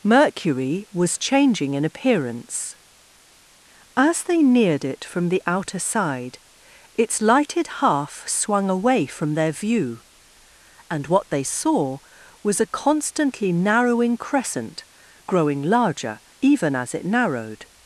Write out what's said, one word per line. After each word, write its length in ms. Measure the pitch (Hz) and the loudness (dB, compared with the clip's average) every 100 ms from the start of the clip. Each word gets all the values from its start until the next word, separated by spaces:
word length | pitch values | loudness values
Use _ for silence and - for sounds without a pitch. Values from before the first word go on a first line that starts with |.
Mercury 840 | 202 247 294 - 175 131 131 175 202 | 6 4 4 0 -2 -2 -2 -4 -4
was 280 | 175 175 - | -2 0 0
changing 560 | - 269 285 208 139 | 0 4 4 2 -2
in 100 | 139 | -2
appearance. 880 | 151 - 262 214 123 120 120 - - - _ _ _ _ _ _ _ _ _ - - | -2 -2 0 0 -2 -8 -10 -10 -10 -14 _ _ _ _ _ _ _ _ _ -20 -6
As 280 | 240 294 339 | 2 2 2
they 180 | - 339 | 0 2
neared 420 | 277 247 202 147 | 4 6 4 2
it 200 | 139 - | -2 -8
from 260 | - 180 175 | -8 -4 0
the 140 | 185 | 0
outer 320 | - 185 180 190 | 0 -4 -4 -8
side, 640 | - 226 175 127 123 - _ _ - - - | -4 -2 -2 -4 -8 -14 _ _ -20 -20 -10
its 260 | - 226 - | -2 -2 0
lighted 600 | 214 254 294 349 330 - | 2 4 2 -4 -4 0
half 460 | 254 147 147 - - | 2 2 -2 -12 -6
swung 400 | - - 202 196 | -4 -2 0 0
away 380 | 185 226 254 | 0 2 0
from 300 | - - 151 | -2 -4 -2
their 160 | 151 160 | 0 -2
view, 500 | 151 208 233 131 113 _ _ _ _ _ _ - - - | -2 -2 0 -2 -6 _ _ _ _ _ _ -20 -20 -8
and 160 | 160 | -6
what 240 | 139 185 - | 0 0 0
they 140 | 143 | -4
saw 560 | 131 - 311 285 139 135 - - - - | -2 -2 0 0 0 -4 -14 -20 -20 -6
was 180 | 208 196 | -2 0
a 60 | |
constantly 880 | 226 - 277 302 - - 285 - 196 | -2 0 0 0 0 0 -2 0 0
narrowing 640 | 170 196 226 247 233 240 240 | 0 2 2 2 2 0 -2
crescent, 680 | - 277 - 262 113 - - - - - - | -2 -2 -2 -6 -8 -12 -20 -20 -20 -18 -2
growing 340 | 185 151 143 | 0 2 0
larger 580 | 147 233 226 143 120 107 _ _ | 0 2 2 -2 -8 -10 _ _
even 340 | 262 285 160 | 2 4 2
as 200 | 131 123 | -2 -4
it 100 | - | -6
narrowed. 640 | 175 233 226 127 110 107 - - | -2 0 0 -2 -6 -14 -18 -20